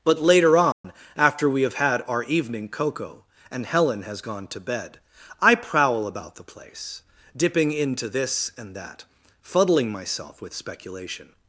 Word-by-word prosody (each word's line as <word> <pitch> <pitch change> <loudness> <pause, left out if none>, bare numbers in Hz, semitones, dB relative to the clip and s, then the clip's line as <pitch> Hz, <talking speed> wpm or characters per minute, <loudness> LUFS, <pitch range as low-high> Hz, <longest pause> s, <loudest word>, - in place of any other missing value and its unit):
But 160 -1 +2
later 165 -1 +7
on, 135 - +1 0.2
after 145 0 +3
we 135 0 0
have 130 - 0
had 140 -4 +1
our 120 -1 -2
evening 120 -7 -3
cocoa 145 +5 -6 0.3
and 125 -2 -7
Helen 165 -12 +1
has 105 0 -10
gone 100 -4 -10
to - - -10
bed, - - -7 0.4
I 235 - +8
prowl 140 - +1
about - - -12
the - - -18
place, - - -13 0.3
dipping 165 -3 +1
into 135 -6 -3
this 130 +2 -2
and 100 -5 -15
that, 95 - -14 0.4
fuddling 175 - +2
myself 95 -3 -8
with - - -14
speculation. 95 -1 -11
135 Hz, 155 wpm, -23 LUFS, 110-160 Hz, 0.4 s, I